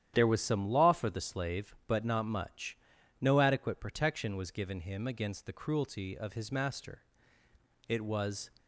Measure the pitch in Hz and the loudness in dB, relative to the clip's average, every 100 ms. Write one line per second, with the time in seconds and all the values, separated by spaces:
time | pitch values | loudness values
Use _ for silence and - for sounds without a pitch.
0 | _ - 117 110 - 107 98 127 170 165 | _ 4 6 4 2 0 2 6 6 6
1 | 113 92 - 98 85 87 104 - - 110 | -2 -2 -6 -4 -2 -2 -6 -18 -2 -2
2 | 113 113 110 107 - - - - _ _ | 0 -2 0 -4 -4 -8 -12 -12 _ _
3 | _ _ 131 143 139 135 - 101 107 - | _ _ 4 6 6 2 -2 -4 -6 -2
4 | 156 - 110 98 87 - 95 95 87 98 | -2 0 -4 -4 -6 -6 -4 -4 -6 -6
5 | 123 120 107 95 - - - 151 135 - | -6 -4 -4 -4 -10 -10 -4 -2 -2 -6
6 | 95 95 104 117 107 135 139 - - - | -8 -6 -8 -8 -4 -4 -4 -6 -14 -18
7 | _ _ _ _ _ _ _ _ - 117 | _ _ _ _ _ _ _ _ -2 -2
8 | 107 107 101 101 - _ | 0 0 0 -4 -10 _